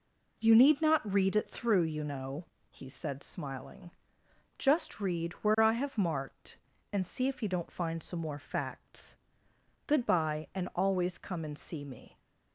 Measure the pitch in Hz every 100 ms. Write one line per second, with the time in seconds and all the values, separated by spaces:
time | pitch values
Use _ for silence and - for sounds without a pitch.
0 | _ _ _ _ 220 226 277 294 311 311
1 | 214 196 190 190 - - 233 196 165 151
2 | 147 139 131 143 - _ _ - 131 -
3 | 151 139 - - 143 135 135 131 175 _
4 | _ _ _ _ _ - - 330 - -
5 | 196 170 170 - 208 214 220 233 269 -
6 | 175 143 135 _ - - _ _ _ 196
7 | 180 - 254 - 202 180 175 - 165 165
8 | - 170 160 143 - 165 131 - _ -
9 | - - _ _ _ _ _ _ - 285
10 | 233 175 156 156 156 190 180 - 196 185
11 | 180 - - 170 156 147 - 156 143 120
12 | - _ _ _ _